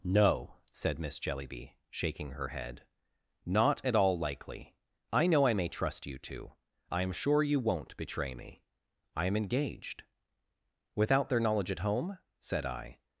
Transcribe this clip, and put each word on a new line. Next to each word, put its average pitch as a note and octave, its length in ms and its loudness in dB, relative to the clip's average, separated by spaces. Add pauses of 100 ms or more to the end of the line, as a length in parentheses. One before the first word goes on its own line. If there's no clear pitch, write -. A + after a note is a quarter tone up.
"No!" F2+ 520 4 (160)
said D2 260 0
Miss D2+ 220 -4
Jellyby, C2+ 560 -6 (160)
shaking D2+ 400 -4
her C2+ 160 -6
head. B1 400 -8 (580)
"Not A2 400 2
at A#2+ 100 2
all F#2+ 220 6
likely! C#2 580 -6 (380)
I D3 140 4
know D3+ 180 6
I A#2+ 80 4
may F2+ 160 2
trust - 380 -4
you C2+ 100 -8
two. A#1 360 -10 (380)
I F2+ 120 0
am F#2 80 0
sure D3 320 2
you D3 160 2
won't G2 380 -2
betray C#2+ 360 -4
me. G#1+ 300 -14 (520)
I E2 120 0
am G2 100 2
engaged." G#2+ 680 -4 (880)
"Without B2+ 340 2
their B2 100 2
knowledge G#2+ 300 2
at F2+ 160 -2
home?" C3+ 320 -2 (220)
said - 260 -2
I. B1+ 320 -6 (220)